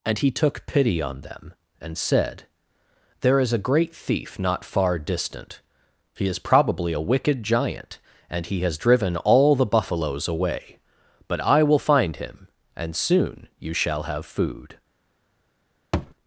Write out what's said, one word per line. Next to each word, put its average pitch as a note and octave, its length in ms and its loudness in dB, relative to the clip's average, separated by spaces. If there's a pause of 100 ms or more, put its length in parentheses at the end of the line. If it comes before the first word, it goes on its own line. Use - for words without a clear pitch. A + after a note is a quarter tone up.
And A2+ 140 -2
he C#3 120 2
took - 340 -2
pity A#2 360 0
on C2+ 200 -6
them - 320 -16 (260)
and D#2+ 180 -10
said, - 460 -2 (760)
"There C3 180 4
is A#2+ 140 0
a A#2 40 0
great C#3+ 380 0
thief - 440 -4
not F#2 260 -2
far F#2 320 0
distant. - 640 -8 (540)
He G2 120 -2
is F2+ 120 -4
probably F2+ 540 2
a D2+ 60 -2
wicked B2 440 0
giant, A2 560 -2 (300)
and F2 160 -4
he F#2+ 160 -2
has E2+ 160 -2
driven A2 400 4
all C#3 380 6
the B2+ 100 2
buffaloes E2 600 0
away. E2 520 -4 (480)
But E2+ 140 -4
I C3 220 4
will D3 160 4
find A2 360 2
him A#1+ 320 -14 (280)
and E2 200 -8
soon - 520 0 (120)
you D#2+ 140 -8
shall D2+ 300 -4
have D2+ 220 -6
food." C2+ 520 -6 (1500)